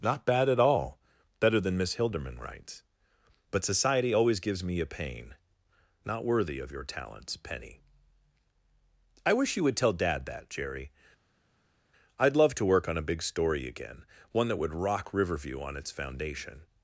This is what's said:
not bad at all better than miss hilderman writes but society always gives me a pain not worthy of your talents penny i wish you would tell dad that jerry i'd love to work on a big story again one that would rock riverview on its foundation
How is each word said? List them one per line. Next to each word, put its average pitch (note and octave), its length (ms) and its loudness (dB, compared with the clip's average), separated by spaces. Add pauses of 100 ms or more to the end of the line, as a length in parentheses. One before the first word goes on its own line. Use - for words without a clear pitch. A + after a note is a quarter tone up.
not A#2+ 240 0
bad B2+ 240 4
at B2 100 4
all A#2+ 400 4 (400)
better A2 220 6
than F#2 160 0
miss F#2 180 0
hilderman C#2+ 440 -4
writes - 440 -14 (680)
but G2 140 -2
society B2+ 480 2
always A2+ 260 4
gives F#2 240 -4
me F2+ 160 -2
a D#2 60 0
pain A#1+ 500 -10 (720)
not A#2 200 -6
worthy G2+ 340 0
of C2 120 -8
your C2+ 120 -10
talents G#1+ 540 -10
penny - 440 -14 (1400)
i F3 80 4
wish C4+ 220 0
you F#3 80 0
would C3+ 140 2
tell A2+ 160 4
dad E2 320 -2
that C2 240 -12
jerry C2+ 420 -10 (1300)
i'd C#3 180 4
love D3+ 200 8
to A2 100 0
work F#2 220 6
on E2 100 -2
a D#2+ 40 -2
big E2 200 -2
story D#2 460 0
again B1 380 -14 (260)
one A#2 160 2
that G#2 100 -2
would D#2 160 -2
rock G2 380 -2
riverview D2 480 -2
on C#2 160 -8
its C#2 160 -10
foundation C#2+ 720 -8 (200)